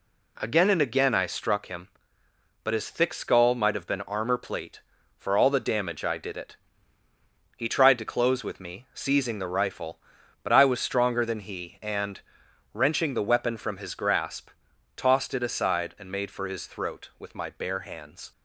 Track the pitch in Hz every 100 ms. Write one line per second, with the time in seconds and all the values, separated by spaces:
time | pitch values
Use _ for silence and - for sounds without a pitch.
0 | _ _ _ - 113 147 196 180 135 123
1 | 135 107 90 - - 104 - 87 90 _
2 | _ _ _ _ _ _ - 110 - -
3 | 170 - - 120 120 127 107 104 87 95
4 | - 104 113 123 - 98 85 - _ _
5 | _ _ - 101 127 135 110 107 92 80
6 | 87 85 87 87 - - _ _ _ _
7 | _ _ _ _ _ _ 117 - 135 127
8 | 107 - 123 127 101 - 90 92 - -
9 | - 143 123 107 92 92 101 - 80 -
10 | _ _ _ _ - 120 139 123 - 127
11 | 123 120 113 110 98 92 87 - 107 104
12 | 101 95 _ _ _ _ _ 107 139 156
13 | 156 117 104 120 120 117 113 95 95 -
14 | 101 92 82 - - _ _ _ _ -
15 | 127 131 - 127 120 - 101 87 87 -
16 | 95 98 101 - 95 95 - - 90 78
17 | - _ - 98 82 - 92 95 95 82
18 | 76 - - _